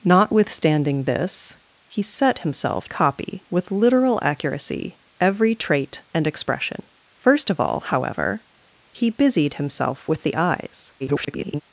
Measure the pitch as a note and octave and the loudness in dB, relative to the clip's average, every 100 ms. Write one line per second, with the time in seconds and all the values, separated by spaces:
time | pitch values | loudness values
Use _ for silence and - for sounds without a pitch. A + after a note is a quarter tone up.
0 | F#3 F3+ G#3 G#3+ G#3 - D#3+ D3+ D3 C#3 | 6 6 6 2 2 0 2 2 2 0
1 | C3+ B2 F#3 - - - _ _ _ - | -2 -2 -4 -6 -16 -18 _ _ _ -6
2 | G3+ - C4+ - D#3+ - A#2+ - - - | -6 0 0 2 -4 -2 -4 -4 -6 0
3 | D3 - - - _ F3+ - G3 A#3 B3+ | 0 0 -10 -10 _ -4 -2 2 4 4
4 | B3+ A#3 D3 D3 D3 C#3+ - - - - | 2 2 -2 -2 -4 -4 -6 -8 -8 -14
5 | _ _ F#3 G3+ A3 A3 - C#3+ C3+ - | _ _ 0 2 0 0 0 0 0 -10
6 | _ E3+ D3+ - - C3+ - - - _ | _ -2 -2 -2 -4 -4 -4 -10 -14 _
7 | _ _ - D4 - E3+ C2 - - C3 | _ _ 2 2 0 0 0 -2 -2 -2
8 | - - D2+ G#3+ _ _ _ _ _ - | -2 -2 -2 -4 _ _ _ _ _ -2
9 | A#3 - C#4 F3 D3 - C#3+ - B2+ C3+ | -2 4 2 4 0 -2 -4 -2 -2 -4
10 | - D#3 - - F3 - - - - _ | -4 -2 0 0 0 0 -6 -14 -16 _
11 | C3 C#3+ - C3+ - D3 _ | -4 -2 -2 -8 -6 -8 _